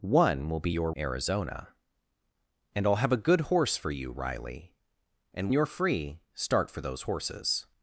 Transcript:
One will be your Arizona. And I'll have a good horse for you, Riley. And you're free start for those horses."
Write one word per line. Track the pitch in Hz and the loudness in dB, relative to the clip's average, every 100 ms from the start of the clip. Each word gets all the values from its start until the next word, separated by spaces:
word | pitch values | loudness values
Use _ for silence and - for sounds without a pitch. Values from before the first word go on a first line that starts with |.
One | 95 143 143 69 76 | 4 4 6 2 -2
will | 80 | -2
be | 85 | 0
your | 82 82 80 | 0 0 -2
Arizona. | 71 65 - 101 80 - - _ _ _ _ _ _ _ _ _ _ | -2 -2 -2 -2 -2 -8 -12 _ _ _ _ _ _ _ _ _ _
And | 104 | 0
I'll | 101 101 | 4 4
have | 123 | 4
a | 123 | 2
good | 131 175 | 4 2
horse | 147 180 143 - | 4 2 2 -2
for | 80 | -4
you, | 71 64 | -4 -6
Riley. | 62 65 60 60 69 80 _ _ _ _ _ _ | -4 -4 -4 -8 -10 -14 _ _ _ _ _ _
And | - 98 | -6 0
you're | 135 156 | 2 0
free | - 185 104 73 76 _ - | 0 0 0 -4 -10 _ -10
start | - 113 80 | 0 0 0
for | - | -4
those | 69 65 | -6 -6
horses." | - 87 - - - - - _ | -4 -4 -6 -6 -4 -4 -8 _